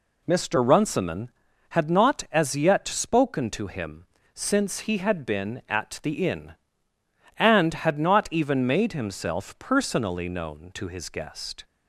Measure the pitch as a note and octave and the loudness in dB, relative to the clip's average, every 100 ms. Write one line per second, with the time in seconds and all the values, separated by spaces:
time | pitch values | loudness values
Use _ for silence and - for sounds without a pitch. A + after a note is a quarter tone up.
0 | _ _ - F3 - D3 A#2+ E3+ G#3+ C#3 | _ _ 0 0 2 2 6 6 6 -2
1 | F2 E2+ A#2+ _ _ _ _ F3 D#3 F3 | -2 -6 -10 _ _ _ _ -2 2 4
2 | B3 - - D3+ D3 C#3+ D#3+ F#3+ - - | 4 2 -2 0 0 2 2 2 0 -8
3 | - A#3 B3+ - A2+ - G2 F#2+ D#2+ D#2 | 2 2 2 0 -4 -4 -8 -8 -10 -10
4 | - _ _ - - G3+ G3+ - - G#3+ | -20 _ _ -12 0 0 0 -6 -4 -2
5 | F#3+ F3+ B2 G2+ G2 A#2+ - G#2+ - - | 0 -2 -2 -2 -2 -8 -2 -2 -2 -8
6 | C#3+ C#3+ F3+ F2 D2+ - _ _ _ _ | -6 -2 -2 -4 -10 -20 _ _ _ _
7 | _ _ _ - G#3 G#3+ E3 E3 E3 D3 | _ _ _ 2 6 6 4 0 -2 0
8 | E3 G#3 - E3 C#3+ C3+ B2+ D3+ A3+ D#3 | 4 4 2 -4 0 0 2 2 0 -2
9 | G#2+ F#2+ F#2 E2 - - - C4+ - D#3+ | -6 -4 -4 -4 -6 -18 -2 0 0 -2
10 | G#2 F2 F2+ F2+ D#2+ D2+ F2 - F#2 F2+ | -2 -4 -4 -6 -8 -10 -16 -10 -10 -8
11 | - - D2+ - - - - _ | -10 -10 -10 -12 -14 -14 -20 _